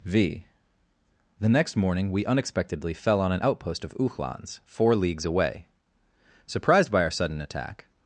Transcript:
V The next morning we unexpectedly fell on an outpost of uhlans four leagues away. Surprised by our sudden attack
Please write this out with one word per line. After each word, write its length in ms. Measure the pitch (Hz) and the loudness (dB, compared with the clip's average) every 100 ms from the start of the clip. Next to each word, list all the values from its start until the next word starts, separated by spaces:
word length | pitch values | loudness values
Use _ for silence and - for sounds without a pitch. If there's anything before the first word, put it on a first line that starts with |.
V 440 | 87 104 87 85 - _ _ _ _ _ _ _ _ _ | 2 2 2 -2 -14 _ _ _ _ _ _ _ _ _
The 100 | 107 | 2
next 260 | 127 170 | 2 2
morning 360 | 113 95 90 98 | 0 0 0 -2
we 140 | 98 | -2
unexpectedly 720 | 104 135 - - 87 78 82 | 0 -2 -2 -4 -4 -6 -6
fell 260 | 82 - 104 | -4 0 2
on 100 | 92 | 2
an 100 | 92 | 0
outpost 400 | 135 120 - - | -2 -2 -6 -8
of 120 | - | -10
uhlans 680 | - 131 - 65 - - - _ | -4 -4 -4 -8 -10 -16 -18 _
four 280 | - 113 | 0 2
leagues 300 | 110 90 80 | 4 0 -2
away. 400 | 82 87 78 - - _ _ _ _ _ _ _ | -2 0 0 -2 -18 _ _ _ _ _ _ _
Surprised 460 | - 101 - 185 147 | -8 -2 4 4 6
by 120 | 101 | 2
our 80 | 82 | 2
sudden 300 | - 85 76 | 0 -2 -2
attack 460 | 73 71 62 - _ _ | -8 -8 -10 -14 _ _